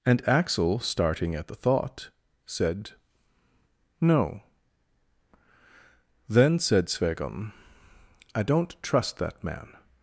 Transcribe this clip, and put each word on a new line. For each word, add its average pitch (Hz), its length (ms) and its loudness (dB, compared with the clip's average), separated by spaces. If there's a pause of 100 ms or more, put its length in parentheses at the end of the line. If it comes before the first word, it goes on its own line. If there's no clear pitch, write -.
And 123 220 2
Axel, 117 520 0
starting 85 560 -2
at 76 160 -10
the - 60 -12
thought, - 560 -4 (340)
said: 95 460 -4 (1080)
"No." 135 420 2 (1900)
Then 139 300 6
said 92 280 2
Sveggum: 82 680 -4 (840)
"I 110 80 -2
don't 156 380 -2
trust - 360 0
that - 260 -8
man. - 320 -10 (280)